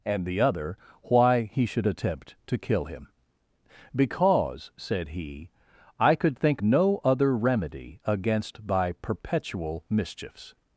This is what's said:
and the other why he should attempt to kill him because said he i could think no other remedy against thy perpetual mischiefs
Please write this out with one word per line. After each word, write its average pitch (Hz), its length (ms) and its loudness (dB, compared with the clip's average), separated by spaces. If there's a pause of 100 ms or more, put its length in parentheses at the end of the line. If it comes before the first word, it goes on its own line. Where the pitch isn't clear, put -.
and 101 200 -2
the 92 160 -2
other 87 360 0 (260)
why 123 480 4
he 127 140 2
should 110 200 -2
attempt 92 500 -2 (120)
to - 100 -2
kill 90 280 0
him 71 240 -12 (880)
because 131 800 0
said 87 340 -4
he 76 400 -8 (500)
i 143 160 6
could 156 220 0
think 151 240 0
no 165 420 2
other 131 320 4
remedy 87 680 -2
against 107 640 -2
thy 92 240 0
perpetual 85 960 -6
mischiefs - 680 -6 (240)